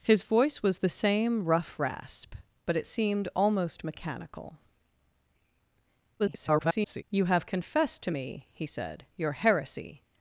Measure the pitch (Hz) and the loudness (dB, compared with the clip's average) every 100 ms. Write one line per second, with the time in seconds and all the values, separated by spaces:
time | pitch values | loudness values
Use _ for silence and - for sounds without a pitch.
0 | - 214 - 220 294 - 196 180 180 - | 6 4 4 2 4 2 0 2 0 2
1 | 202 208 226 233 165 165 - - 139 - | 2 2 0 0 2 2 0 -4 -4 -4
2 | - - - - - _ - 165 - - | -10 -10 -10 -14 -16 _ -2 -2 -2 -2
3 | 214 202 196 - 208 202 170 - 160 - | 0 0 0 2 2 4 0 -4 -8 -6
4 | 165 135 170 - - 156 _ _ _ _ | -8 -8 -10 -14 -16 -18 _ _ _ _
5 | _ _ _ _ _ _ _ _ _ _ | _ _ _ _ _ _ _ _ _ _
6 | _ _ 202 - - 151 165 214 208 - | _ _ -2 0 2 2 2 0 -2 -4
7 | - 196 180 175 - 185 - 302 311 - | -2 0 4 2 0 -6 -2 0 0 0
8 | - 151 131 - - - 156 - 90 78 | -4 -4 -6 -10 -16 -10 -6 -4 -6 -8
9 | - - 175 127 226 180 139 - - - | -16 -4 -4 2 2 2 0 -8 -10 -18
10 | _ _ | _ _